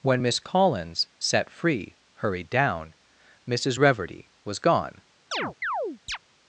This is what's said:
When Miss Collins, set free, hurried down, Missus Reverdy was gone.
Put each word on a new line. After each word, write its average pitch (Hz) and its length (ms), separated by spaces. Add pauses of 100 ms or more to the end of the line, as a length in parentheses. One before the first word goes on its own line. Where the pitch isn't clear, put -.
When 127 200
Miss 120 180
Collins, 110 680 (100)
set - 320
free, - 460 (180)
hurried 90 340
down, 90 460 (500)
Missus 120 340
Reverdy 127 520 (160)
was 101 160
gone. 101 420 (1500)